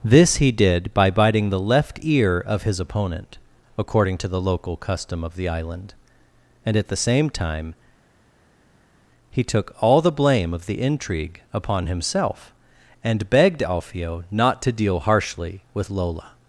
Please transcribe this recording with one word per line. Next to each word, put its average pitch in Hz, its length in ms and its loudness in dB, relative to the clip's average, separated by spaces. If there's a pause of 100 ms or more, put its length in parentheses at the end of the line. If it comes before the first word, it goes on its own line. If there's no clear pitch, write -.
This 143 340 6
he 139 140 4
did 95 440 2
by 98 160 4
biting 107 380 2
the 95 100 -2
left 117 420 0
ear 110 460 2
of 101 160 -2
his 98 160 -2
opponent, 95 580 -6 (400)
according 98 420 0
to - 80 -6
the 92 140 -2
local 90 340 -2
custom 87 480 -6
of 82 120 -10
the 92 120 -6
island; 82 460 -6 (720)
and 113 100 0
at 104 120 0
the 101 80 -4
same 135 340 0
time, 78 460 -6 (1600)
he 127 140 -2
took - 360 -2
all 127 200 6
the 165 120 2
blame 135 400 2
of 85 140 -8
the 104 140 -6
intrigue 101 600 -4 (120)
upon 92 340 -4
himself, 92 640 -4 (540)
and 110 260 -2
begged 165 320 4
Alfio 85 680 -6
not 117 320 0
to 127 100 0
deal 101 280 0
harshly 95 600 -2 (120)
with 98 160 -4
Lola. 87 440 -4 (160)